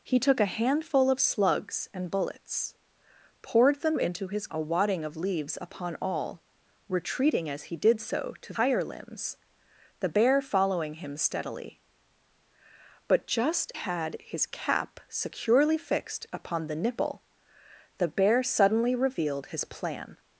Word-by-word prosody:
He 255 - +3
took 270 +1 +4
a 205 -3 +3
handful 270 +3 +3
of 265 0 +2
slugs 200 -1 +2
and 180 -2 -6
bullets, 195 -1 -3 0.7
poured 270 +5 +5
them 315 -1 +1
into 180 +2 -2
his 205 +2 -4
a 155 - -3
wadding 175 +3 +1
of 155 +1 -7
leaves 165 -4 -2
upon 175 -1 -7
all, 190 - -3 0.5
retreating 185 - +1
as 145 +1 -6
he 170 - -7
did 220 +6 +4
so - - -4
to - - -12
higher - - +3
limbs, - - -7 0.6
the - - +1
bear 250 +6 +5
following 190 - 0
him 145 -3 -9
steadily. 155 - -3 1.3
But - - +4
just 310 - +1
had 175 - -4
his - - -1
cap - - -2
securely 295 +7 +3
fixed 335 - -3
upon 165 -2 -4
the 155 0 -4
nipple, 235 +9 -2 0.7
the 175 - +2
bear 205 +10 +3
suddenly 230 0 +4
revealed 165 - -1
his - - -2
plan. - - -7
200 Hz, 140 wpm, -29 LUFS, 170-255 Hz, 1.3 s, poured